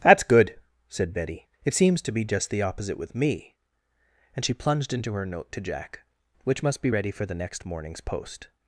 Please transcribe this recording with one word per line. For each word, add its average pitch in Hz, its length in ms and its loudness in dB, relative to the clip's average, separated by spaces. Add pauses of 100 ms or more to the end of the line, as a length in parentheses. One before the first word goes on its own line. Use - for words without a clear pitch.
"That's 190 220 8
good," 117 320 6 (340)
said 87 240 -4
Betty. 85 340 -8 (160)
"It 143 100 -2
seems 185 300 4
to - 80 -4
be 110 140 -2
just 101 240 -2
the 101 120 -2
opposite 98 360 -4
with - 180 -10
me," 123 400 -2 (800)
and 131 100 -4
she 127 80 0
plunged 147 400 -2
into 117 200 -4
her 98 120 -4
note 87 280 -10
to 98 80 -8
Jack, 82 400 -8 (420)
which 131 200 0
must 147 180 -2
be 131 100 0
ready 104 220 0
for 104 140 -6
the 92 100 -6
next 87 300 -8
morning's 80 360 -8
post. - 480 -8 (180)